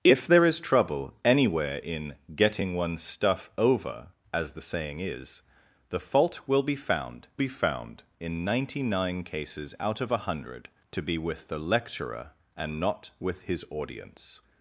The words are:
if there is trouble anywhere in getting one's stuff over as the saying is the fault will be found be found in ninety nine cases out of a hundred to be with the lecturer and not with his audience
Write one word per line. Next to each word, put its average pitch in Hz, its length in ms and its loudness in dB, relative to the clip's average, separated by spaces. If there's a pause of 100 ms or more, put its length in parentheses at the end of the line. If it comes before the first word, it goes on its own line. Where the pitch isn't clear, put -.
if - 220 8
there 170 200 8
is 160 140 2
trouble 80 540 2 (100)
anywhere 85 600 4
in 78 320 -6 (200)
getting 101 380 4
one's 85 300 -2
stuff - 520 0
over 82 520 0 (260)
as 82 200 -2
the - 80 -10
saying 78 380 -4
is 65 440 -8 (460)
the 90 100 -2
fault - 480 0
will 135 160 4
be 143 120 -2
found 65 600 -2
be 135 120 -2
found 62 560 -4 (180)
in 82 240 -4
ninety 131 380 -2
nine 92 400 0
cases 76 580 -8
out 110 220 -2
of 120 80 -4
a 117 80 2 (100)
hundred 62 400 -8 (220)
to 92 100 -4
be 82 160 0
with 80 320 -4
the 78 100 -4
lecturer 78 760 -4 (220)
and 78 240 -6
not - 400 -2
with 92 240 -4
his 87 280 -4
audience 62 720 -10 (180)